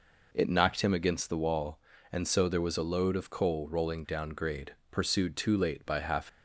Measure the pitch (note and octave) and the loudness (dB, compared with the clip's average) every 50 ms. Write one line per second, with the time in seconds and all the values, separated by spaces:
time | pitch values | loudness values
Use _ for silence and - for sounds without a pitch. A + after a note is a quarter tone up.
0 | _ - _ _ - _ _ - - - F2 F2+ F2 F#2+ - - - G2+ F#2+ F2 | _ -20 _ _ -20 _ _ 0 0 4 6 6 6 4 4 2 2 2 2 4
1 | E2+ F2+ F2 - - - F2 E2 D#2+ D#2+ D#2+ D#2 D2+ D2+ D2+ _ _ _ - - | 2 0 0 0 -2 -2 -2 0 0 0 0 0 -2 -4 -8 _ _ _ -20 -20
2 | - - - F2+ E2+ - - G2 F#2 F2+ F2 F2 F2 E2+ E2 E2+ D#2+ E2 F2 F2+ | -16 -8 -4 -4 -2 0 2 2 2 4 2 0 0 0 -2 -2 -2 0 0 0
3 | F#2 F#2 F#2 F#2 E2+ - - - G2 F2 D#2+ D#2 D2+ D2+ D#2+ E2+ E2 D#2+ E2 E2 | 0 0 0 -2 -4 -6 -2 0 0 2 2 0 -4 -2 -2 -2 0 0 -2 -6
4 | D2+ - D#2+ D#2 D#2 D#2 D#2 - E2 D#2+ D2 C#2 C#2 - - _ _ _ - - | -6 -6 -4 -4 -4 -6 -6 -4 -4 -4 -4 -4 -8 -12 -16 _ _ _ -4 -2
5 | F#2 - - G2+ F#2 F2 D2+ - - A2 G#2+ G2 F2+ E2 C#2+ - - - D2+ D2 | -2 0 0 0 0 0 -2 -4 0 0 2 2 2 0 -2 -6 -6 -4 -4 -4
6 | D2 E2 D2+ D2 - - _ _ | -2 -2 -2 -4 -4 -8 _ _